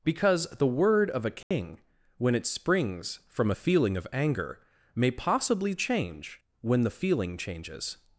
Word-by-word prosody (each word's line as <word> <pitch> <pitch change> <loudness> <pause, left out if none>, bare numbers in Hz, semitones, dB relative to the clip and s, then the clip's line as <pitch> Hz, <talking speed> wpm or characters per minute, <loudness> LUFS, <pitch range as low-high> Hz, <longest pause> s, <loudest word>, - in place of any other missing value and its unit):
"Because 175 +1 +3
the 140 - +1
word 205 - +4
of - - -3
a - - -1
king, - - -6 0.4
when 125 0 +2
it 115 - 0
springs 120 - -1
from 105 - 0
a - - +2
feeling 155 - +2
of 90 - -8
anger, 140 +1 -2 0.3
may 125 +2 +3
possibly 200 - +1
change 90 - -3 0.2
when 120 +2 +3
the 115 - +2
feeling 145 - -1
changes." 85 -3 -7
140 Hz, 155 wpm, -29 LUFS, -, 0.4 s, word